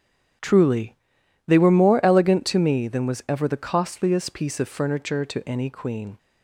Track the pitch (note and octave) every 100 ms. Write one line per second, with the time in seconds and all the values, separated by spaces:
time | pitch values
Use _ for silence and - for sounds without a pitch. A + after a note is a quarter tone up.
0 | _ _ _ _ - G3 D#3 A#2+ A2 _
1 | _ _ _ _ - E3 F3+ F3+ F#3+ A#3
2 | F#3 F#3 F3+ F#3+ - F#3+ E3 C3+ A#2 B2+
3 | B2+ B2+ - C#3+ D3 C#3 - F3 F3 -
4 | F#3 F3+ - - D3 - C3 - C#3+ C#3+
5 | - C#3+ C#3 - - B2 C3 - B2+ A2+
6 | G#2+ G#2+ _ _